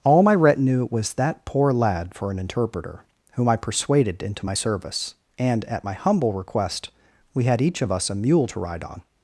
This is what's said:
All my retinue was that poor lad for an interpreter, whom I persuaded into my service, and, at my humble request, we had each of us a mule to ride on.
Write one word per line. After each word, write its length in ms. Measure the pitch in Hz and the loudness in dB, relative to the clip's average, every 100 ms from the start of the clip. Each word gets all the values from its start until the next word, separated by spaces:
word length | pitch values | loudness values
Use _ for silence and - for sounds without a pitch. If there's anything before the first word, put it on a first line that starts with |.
All 200 | 139 160 | 6 6
my 100 | 202 | 6
retinue 540 | 202 156 139 131 127 123 | 6 6 6 2 2 0
was 240 | 117 107 | -2 -2
that 320 | - 135 - | -2 -2 -2
poor 260 | - 135 143 | -6 0 2
lad 440 | 123 113 87 87 | 2 2 0 -6
for 160 | - 101 | -6 -6
an 80 | 95 | -4
interpreter, 640 | 92 120 113 87 85 - _ _ _ | -4 -2 -2 -4 -10 -16 _ _ _
whom 140 | - 120 | -2 0
I 80 | |
persuaded 680 | 113 - - - 143 110 90 | 0 -2 -6 2 2 2 -2
into 240 | 107 101 98 | -8 -6 -4
my 80 | |
service, 640 | 98 117 98 71 - - - _ - | -2 -2 -4 -6 -8 -10 -14 _ -4
and, 260 | 127 117 101 | 0 0 -2
at 180 | 110 | -6
my 100 | 98 | -6
humble 400 | 95 185 208 120 | -2 0 2 2
request, 580 | 98 92 113 92 - - _ _ _ _ | -2 -4 -2 -2 -6 -12 _ _ _ _
we 120 | 135 123 | -2 0
had 160 | 117 | 2
each 200 | 139 - | 0 0
of 100 | 117 | -2
us 160 | 92 - | -2 -2
a 80 | 101 | -2
mule 320 | 117 170 120 | 2 2 2
to 120 | - | -4
ride 240 | 87 85 | -6 -8
on. 220 | - - _ _ | -10 -14 _ _